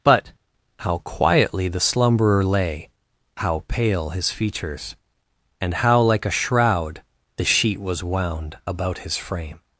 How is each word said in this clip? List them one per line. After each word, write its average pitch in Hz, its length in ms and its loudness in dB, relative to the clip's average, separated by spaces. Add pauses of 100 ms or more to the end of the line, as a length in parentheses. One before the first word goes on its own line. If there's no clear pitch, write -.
But, - 280 6 (460)
how 87 220 -2
quietly 95 680 2
the 90 120 -2
slumberer 113 640 4
lay! 92 460 -2 (460)
how 82 320 -4
pale 92 440 0
his 90 180 -4
features! - 680 -6 (640)
and 90 140 -2
how 120 260 4
like 110 240 4
a 98 140 -2
shroud 98 640 0 (360)
the 92 80 -2
sheet - 340 0
was 90 240 -4
wound 85 600 -4
about 90 320 -4
his - 180 -8
frame! 80 420 -8 (220)